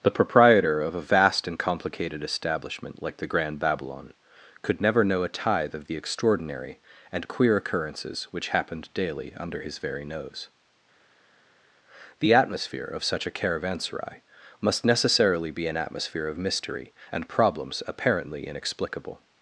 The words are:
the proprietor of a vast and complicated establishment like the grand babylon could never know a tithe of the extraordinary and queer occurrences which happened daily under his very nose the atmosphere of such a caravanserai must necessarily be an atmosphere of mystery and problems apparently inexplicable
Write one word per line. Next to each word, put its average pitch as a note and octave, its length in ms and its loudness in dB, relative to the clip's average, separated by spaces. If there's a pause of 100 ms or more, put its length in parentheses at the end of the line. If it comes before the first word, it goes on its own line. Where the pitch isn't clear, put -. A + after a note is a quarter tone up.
the G#2 80 4
proprietor G2+ 680 8
of D#2+ 140 -2
a F2 60 -4
vast F#2+ 460 4
and F2 120 -6
complicated D#2 640 -4
establishment D2 800 -6
like D#2+ 140 -6
the E2 100 -6
grand D2+ 320 -2
babylon C2+ 540 -2 (500)
could - 180 -2
never G#2+ 220 4
know F#2+ 180 2
a F2+ 80 -2
tithe E2 460 -2
of D2+ 100 -10
the E2 100 -6
extraordinary D2+ 840 -2 (320)
and F2 160 -6
queer A2+ 300 4
occurrences - 760 -6
which F2 160 -6
happened E2 480 -2
daily D2 420 -4
under D#2+ 240 -8
his D2+ 160 -10
very C#2 260 -6
nose D2 460 -10 (1700)
the G#2+ 140 6
atmosphere F2+ 500 2
of D2+ 200 -6
such - 220 -2
a F2+ 40 -2
caravanserai F2 920 -4 (400)
must G#2 240 0
necessarily G2+ 680 4
be E2 160 -4
an D#2+ 120 -2
atmosphere - 480 -6
of D#2 100 -4
mystery - 560 -6 (200)
and E2 160 -6
problems D2+ 580 2
apparently D2+ 640 -2
inexplicable - 720 -8 (200)